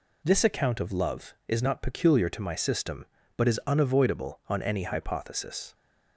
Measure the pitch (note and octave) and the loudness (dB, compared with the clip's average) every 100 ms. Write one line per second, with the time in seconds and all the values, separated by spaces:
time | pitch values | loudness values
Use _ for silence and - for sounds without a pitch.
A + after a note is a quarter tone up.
0 | _ _ D3 F#3+ G#3+ - C3 A#2 F#2 F#2 | _ _ 2 4 4 2 0 0 -2 0
1 | E2 B1+ - _ - A2+ C3 - - - | -2 -4 -12 _ -4 -2 0 -2 -4 2
2 | E3+ C#3+ F2 - F#2+ D#2+ - B2 - C#2 | 4 4 2 -2 -6 -4 -2 -2 -4 -10
3 | - _ _ - A#2+ A2+ - C#3+ C3+ C3 | -14 _ _ 0 2 2 0 2 4 4
4 | B2 F2 C2+ - - G2+ - G#2 F2 - | 4 0 -6 -10 -6 -4 -2 -2 -2 -4
5 | - E2 - - - - - _ _ _ | -4 -6 -6 -10 -10 -12 -14 _ _ _
6 | _ | _